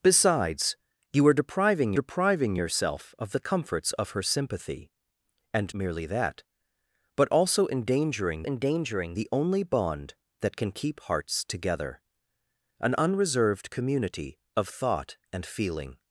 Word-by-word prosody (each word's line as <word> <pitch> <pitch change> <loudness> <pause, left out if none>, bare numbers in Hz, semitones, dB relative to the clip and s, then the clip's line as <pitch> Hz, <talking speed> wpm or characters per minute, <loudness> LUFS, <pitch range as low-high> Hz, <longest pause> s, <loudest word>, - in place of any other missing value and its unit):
Besides, 170 - +6 0.4
you 145 +1 +7
are 150 - +10
depriving 150 - +2
depriving 140 - +2
yourself 85 -2 -1
of 110 -3 -7
the 135 - 0
comforts 180 -3 -1
of - - -3
her 100 - -3
sympathy; 140 +8 -2 0.6
and 105 -3 -1
merely 90 -5 -4
that, - - -2 0.7
but 140 0 +5
also 185 +4 +5
endangering 125 - 0
endangering 135 - -2
the 110 +2 -5
only 175 - +2
bond 75 - -2 0.3
that - - -2
can 100 - -3
keep 150 +6 -5
hearts - - -1
together - - -4 0.8
an 115 +3 +1
unreserved 155 - +2
community 125 - -3 0.2
of - - 0
thought - - -3 0.2
and 95 -1 -7
feeling. 80 - -5
130 Hz, 125 wpm, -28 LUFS, 95-155 Hz, 0.8 s, are